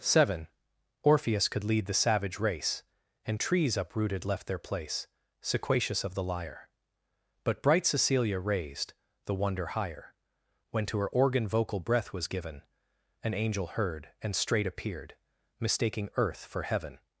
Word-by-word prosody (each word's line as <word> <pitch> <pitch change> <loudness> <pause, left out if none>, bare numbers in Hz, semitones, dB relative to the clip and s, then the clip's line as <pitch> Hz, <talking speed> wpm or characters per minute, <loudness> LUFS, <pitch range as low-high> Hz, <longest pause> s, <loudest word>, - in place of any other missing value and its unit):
Seven, 85 -5 +5 0.6
Orpheus 120 -9 +5
could 105 - -3
lead 110 -1 +2
the 100 - -3
savage 100 -3 +3
race; 100 -8 0 0.4
And 110 -1 -3
trees 155 -9 +3
uprooted 100 0 -2
left 100 0 -3
their 95 - -2
place, 90 -4 -4 0.4
Sequacious - - +1
of 95 -1 -5
the 95 - -1
lyre: 90 -2 -6 0.7
But - - 0
bright 160 +5 +5
Cecilia 125 -8 +4
raised 90 -8 -2 0.3
the 100 - -1
wonder 95 -3 -1
higher; - - -5 0.6
When 110 -2 -1
to 105 - -1
her 100 -1 0
organ 130 -3 +3
vocal 110 -1 0
breath 115 +4 0
was 90 -3 -2
given, 80 -6 -7 0.6
An 110 -3 -2
angel 100 -4 -2
heard, 85 -9 -2
and 105 -3 -2
straight 105 +1 +2
appeared, 95 - -6 0.4
Mistaking 110 -2 +1
earth - - 0
for - - -5
heaven. - - -3
100 Hz, 145 wpm, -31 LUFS, 95-110 Hz, 0.7 s, Seven